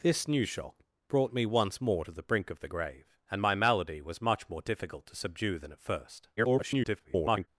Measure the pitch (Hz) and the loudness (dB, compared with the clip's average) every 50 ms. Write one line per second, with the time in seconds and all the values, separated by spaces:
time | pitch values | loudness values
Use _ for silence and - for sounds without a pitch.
0 | - 170 165 - - - 151 139 110 - - - - - _ _ _ _ _ _ | 4 4 2 2 0 0 2 2 2 0 -2 -8 -10 -12 _ _ _ _ _ _
1 | _ _ - 139 135 117 117 123 117 107 113 117 107 98 - - 131 120 98 85 | _ _ 4 4 4 4 2 0 0 4 4 4 4 4 0 -2 0 0 0 0
2 | 78 - 82 92 - - 117 107 90 - 85 - - 76 - 85 82 76 65 67 | -2 -6 -10 -12 -2 0 0 0 0 -4 -10 -10 -10 -8 -6 -4 -4 -6 -8 -14
3 | _ _ _ _ _ _ 98 101 104 101 98 98 107 120 117 98 85 82 78 76 | _ _ _ _ _ _ -2 0 2 2 4 4 4 4 4 4 0 -4 -8 -10
4 | 71 80 82 - 117 117 110 - - - 87 78 - - 110 - - 87 - 73 | -10 -10 -10 -4 0 0 0 0 -2 -10 -10 -8 -4 -4 -4 -4 -6 -10 -10 -16
5 | _ - - - - 95 85 - 110 104 90 80 73 73 78 _ - - 98 78 | _ -16 -12 -8 -8 -8 -6 -4 -2 -2 -2 -4 -8 -12 -16 _ -6 -4 -4 -4
6 | - - - - - _ _ 107 117 127 127 135 - - - 135 120 - 104 - | -6 -12 -20 -20 -20 _ _ 0 2 2 2 2 0 0 0 0 0 0 -2 -6
7 | _ - - 92 78 113 110 101 90 _ _ | _ -2 -2 0 2 2 0 0 -2 _ _